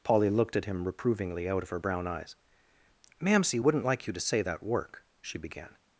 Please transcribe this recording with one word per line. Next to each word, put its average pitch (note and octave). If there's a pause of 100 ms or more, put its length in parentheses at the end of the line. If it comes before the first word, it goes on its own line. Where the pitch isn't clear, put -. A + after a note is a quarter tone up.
Polly G#2+
looked A2
at G2+
him F#2
reprovingly F2+
out F#2+
of F2+
her F2
brown F2+
eyes. E2+ (840)
"Mamsie F#3+
wouldn't C3+
like B2+
you G#2+
to F2+
say A2
that E2+
work," G#2+ (160)
she -
began. D#2 (240)